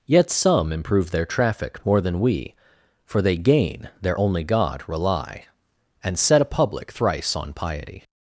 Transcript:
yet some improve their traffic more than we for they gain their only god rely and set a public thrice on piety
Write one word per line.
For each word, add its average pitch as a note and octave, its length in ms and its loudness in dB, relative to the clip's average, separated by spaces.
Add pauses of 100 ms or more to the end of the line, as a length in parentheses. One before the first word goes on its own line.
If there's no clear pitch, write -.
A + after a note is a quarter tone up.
yet E3+ 240 4
some G#2+ 400 2
improve E2 400 0
their E2 140 0
traffic - 600 -4
more G2+ 160 4
than F2+ 180 -2
we G2 360 -2 (500)
for G#2 160 -2
they F#2 140 2
gain F2 540 2 (120)
their F#2 180 -2
only G2 260 0
god D#2+ 440 0
rely E2 580 -4 (580)
and - 160 -4
set D3+ 220 4
a C#3+ 40 2
public F#2+ 460 -4
thrice E2+ 460 -2
on D2 180 -8
piety D#2+ 500 -10 (260)